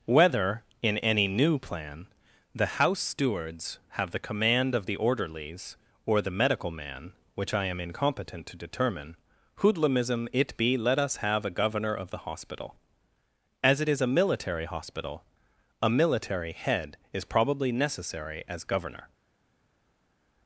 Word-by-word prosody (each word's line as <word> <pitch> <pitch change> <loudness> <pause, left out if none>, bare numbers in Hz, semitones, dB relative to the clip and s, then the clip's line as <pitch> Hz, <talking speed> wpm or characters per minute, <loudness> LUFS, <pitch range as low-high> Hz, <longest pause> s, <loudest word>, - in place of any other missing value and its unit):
Whether, 115 - +5 0.2
in 105 -2 +2
any 105 -3 +4
new 140 +10 +3
plan, 80 - -9 0.5
the - - 0
House 190 0 +4
Stewards 85 - -2
have - - -3
the - - -3
command 120 +5 +2
of 115 -6 -1
the 105 - -1
Orderlies, 90 -8 -3 0.3
or 105 -1 +4
the 100 - -4
Medical 110 -2 +1
Man, 70 -5 -10 0.2
which 100 +1 -4
I 100 -2 +1
am 90 -1 -3
incompetent 95 - -3
to - - -12
determine, 75 +4 -3 0.4
hoodlumism 130 - +3
it 135 +3 +1
be 120 +3 +3
let 125 +4 +2
us 140 -3 0
have 105 0 0
a 100 - -3
Governor 110 +2 0
of 95 -3 -7
the - - -7
Hospital. - - -10 0.9
As 135 +3 +6
it 155 0 0
is 145 -2 +2
a 130 - +2
Military 95 - +1
Hospital, - - -8 0.6
a 110 - +4
Military 100 - +1
Head - - -2
is - - -5
probably 135 +2 +2
necessary 90 - -3
as - - -7
Governor. - - -4
110 Hz, 145 wpm, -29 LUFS, 90-130 Hz, 0.9 s, As